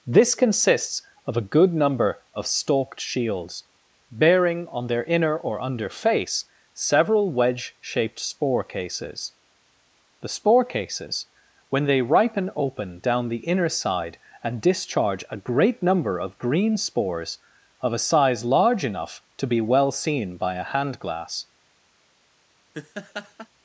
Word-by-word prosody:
This 235 - +6
consists 255 - +3 0.2
of - - -3
a 115 -4 -1
good 170 - +5
number 140 -5 +1
of - - -5
stalked 135 -2 0
shields, 100 -8 -4 0.4
bearing 170 +6 +4
on 120 0 -6
their 120 0 -1
inner 160 -2 +2
or - - -5
under 125 -4 -4
face 225 0 0 0.3
several 210 -3 +3
wedge 125 -1 0
shaped - - -3
spore - - -1
cases. 90 -1 -7 0.9
The - - -9
spore 240 +4 +4
cases 245 - -5 0.4
when 140 +1 +1
they 140 -2 +4
ripen 195 - +2
open 105 -11 -4
down 120 +3 0
the 115 +3 -6
inner 175 -1 +2
side 85 - -2 0.3
and 115 -1 -4
discharge 105 - 0
a 110 - -8
great 150 - +1
number 175 - +1
of 95 0 -7
green 185 - +1
spores 90 - -3 0.4
of 125 -2 -1
a 115 - -2
size 130 -7 +3
large 200 - +3
enough 100 -7 -6
to 135 - -3
be 120 -2 +1
well 135 +5 +3
seen 125 - -3
by 90 +1 -3
a 90 - -6
hand 140 -2 -3
glass. 85 0 -7
135 Hz, 135 wpm, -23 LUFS, 115-175 Hz, 0.9 s, This